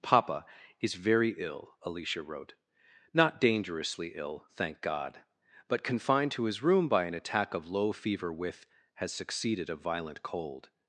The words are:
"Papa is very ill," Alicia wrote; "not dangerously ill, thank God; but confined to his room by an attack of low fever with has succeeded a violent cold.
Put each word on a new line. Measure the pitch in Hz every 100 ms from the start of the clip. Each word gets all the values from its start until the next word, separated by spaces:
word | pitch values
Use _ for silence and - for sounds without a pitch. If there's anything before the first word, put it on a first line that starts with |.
"Papa | - 123 - 76 - - - _
is | 110
very | 90 95 113 113 90
ill," | 82 73 - _
Alicia | 87 85 80 85
wrote; | 76 76 69 - _ _ _ - _
"not | 160 160 -
dangerously | 123 110 90 82 80 - 85 80
ill, | 73 76 _
thank | - 82 78
God; | 82 76 69 - _ _ _ - _
but | 123
confined | - 117 - 139 143
to | 131
his | 113 104
room | 143 190 160
by | 101
an | 87
attack | 85 - 107 104
of | 87 80
low | 98 104
fever | 101 107 98 90
with | 82 87 - - _ _
has | - 92
succeeded | - 92 - 117 101 80
a | 78
violent | 85 85 80 71
cold. | - 90 80 67 - _